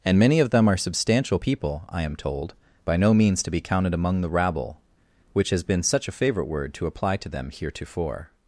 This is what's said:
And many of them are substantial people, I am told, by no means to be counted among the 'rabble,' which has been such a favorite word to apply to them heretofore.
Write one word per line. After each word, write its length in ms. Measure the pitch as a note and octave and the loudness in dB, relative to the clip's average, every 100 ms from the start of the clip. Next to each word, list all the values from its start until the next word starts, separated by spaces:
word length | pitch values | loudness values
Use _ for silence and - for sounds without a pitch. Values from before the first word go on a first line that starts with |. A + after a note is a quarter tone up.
And 140 | F#2+ F#2+ | 4 4
many 220 | A#2+ D#3+ | 6 4
of 100 | C3 | 4
them 180 | A#2+ A2 | 4 4
are 100 | F#2 | 2
substantial 600 | - E2+ - A#2 C3+ F#2 | -2 -4 0 0 0 -2
people, 480 | - C3+ D2 D2 F2+ | -2 -4 -4 -6 -8
I 140 | F2 | -6
am 120 | D#2 | -4
told, 400 | D2 - C#2+ D2 - _ _ | -4 -6 -6 -8 -12 _ _
by 120 | - E2+ | -2 2
no 160 | G#2 | 6
means 300 | A2 G#2+ F#2 | 6 4 2
to 80 | - | -2
be 100 | E2 | -6
counted 320 | - F#2+ F#2 | -2 0 0
among 280 | E2+ F2 F#2 | 0 0 -2
the 80 | E2+ | 0
'rabble,' 520 | E2+ F2+ D#2 A1+ - _ _ _ _ _ | 0 0 -2 -8 -12 _ _ _ _ _
which 180 | G2 G2 | -2 0
has 120 | F#2 | -2
been 200 | E2 F#2 | 0 0
such 240 | E2 C#3 - | 0 -2 -4
a 60 | |
favorite 340 | - C3+ G2+ C2+ | -2 0 0 -4
word 260 | D2+ C#2 | -4 -6
to 140 | - E2 | -6 -8
apply 300 | - G2 G2 | -4 -4 -4
to 120 | - | -6
them 220 | C#2+ C2 | -8 -10
heretofore. 800 | - D2+ - - - D#2+ G1+ E2 _ | -8 -10 -8 -10 -6 -6 -6 -12 _